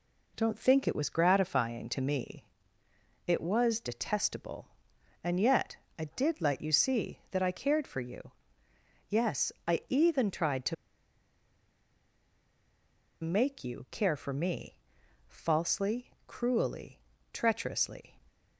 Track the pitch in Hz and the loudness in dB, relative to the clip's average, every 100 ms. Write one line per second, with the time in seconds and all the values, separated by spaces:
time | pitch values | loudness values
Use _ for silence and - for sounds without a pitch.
0 | _ _ _ - 220 220 - 269 - - | _ _ _ -4 -2 2 4 4 4 -2
1 | 147 - 175 196 180 131 117 117 123 - | -2 2 4 6 4 0 -2 -6 -6 -2
2 | 131 147 - - _ _ _ _ _ _ | 0 0 -4 -12 _ _ _ _ _ _
3 | _ _ - 175 165 220 240 220 - - | _ _ -2 0 2 2 2 0 -4 -6
4 | - 208 - - - - - _ _ _ | -2 -2 -2 -4 -8 -10 -12 _ _ _
5 | _ _ 175 180 220 247 - - _ - | _ _ -2 2 4 2 0 -12 _ -10
6 | 156 - 294 320 156 139 156 - - 262 | -8 0 0 2 0 0 0 0 2 0
7 | - - _ 190 185 - 277 311 - - | -2 -8 _ 0 0 0 0 0 0 -6
8 | 123 - 127 _ _ _ _ _ _ _ | -6 -10 -14 _ _ _ _ _ _ _
9 | _ 214 233 143 - - - 170 - 254 | _ 0 0 -2 -6 -4 -2 -2 0 2
10 | 339 294 214 - 156 135 - 160 _ _ | 4 4 0 0 -2 -2 -4 -10 _ _
11 | _ _ _ _ _ _ _ _ _ _ | _ _ _ _ _ _ _ _ _ _
12 | _ _ _ _ _ _ _ _ _ _ | _ _ _ _ _ _ _ _ _ _
13 | _ _ 165 190 277 - 127 120 - - | _ _ 0 2 2 0 -8 -8 -10 0
14 | 196 147 - 139 180 151 - _ _ _ | 0 0 -2 -2 -2 -4 -8 _ _ _
15 | _ _ - - - 156 170 - 202 240 | _ _ -20 -6 0 2 2 -2 -2 -2
16 | - _ - - 240 240 131 - - - | -8 _ -20 -4 0 2 0 -4 -12 -18
17 | _ _ _ - - - - 98 - 110 | _ _ _ -2 0 0 -4 -2 -4 -4
18 | - - - _ _ | -16 -20 -20 _ _